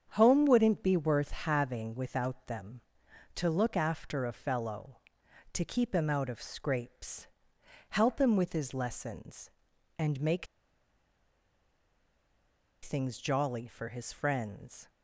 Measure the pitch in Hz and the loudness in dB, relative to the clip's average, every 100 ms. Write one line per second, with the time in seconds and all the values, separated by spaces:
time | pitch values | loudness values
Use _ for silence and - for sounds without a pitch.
0 | _ - 226 285 294 240 220 175 185 180 | _ 6 8 8 6 6 6 4 2 2
1 | 151 147 143 - - 147 139 120 110 113 | 4 2 2 -4 0 2 2 -2 -6 -6
2 | 127 135 123 127 - 110 101 120 _ _ | -4 -2 -4 -6 -8 -8 -8 -16 _ _
3 | _ - - - 175 160 226 185 156 160 | _ -20 -14 -2 0 2 2 2 0 -2
4 | - 143 123 - - 127 113 104 - - | -4 -4 -4 -4 -4 -2 -2 -6 -12 -20
5 | _ _ _ - - - 170 - 240 175 | _ _ _ -20 -8 -6 -2 0 0 0
6 | 156 143 127 117 - - - 131 120 _ | 2 0 -2 -6 -10 -6 -2 -2 -4 _
7 | - - - _ _ _ - - _ - | -8 -8 -12 _ _ _ -20 -20 _ 2
8 | 233 - 262 208 180 165 135 131 123 - | 2 4 4 4 2 0 -2 -2 -4 -4
9 | 123 90 - - - _ _ _ _ - | -8 -10 -12 -16 -16 _ _ _ _ -4
10 | 156 139 151 180 - _ _ _ _ _ | -2 0 0 -2 -4 _ _ _ _ _
11 | _ _ _ _ _ _ _ _ _ _ | _ _ _ _ _ _ _ _ _ _
12 | _ _ _ _ _ _ _ _ - 147 | _ _ _ _ _ _ _ _ -6 -4
13 | 131 - - 135 143 120 120 - 113 123 | -4 -6 -2 0 0 -4 -10 -10 -10 -8
14 | - - 147 135 107 98 - - - _ | -10 -4 -2 -2 -4 -10 -16 -18 -20 _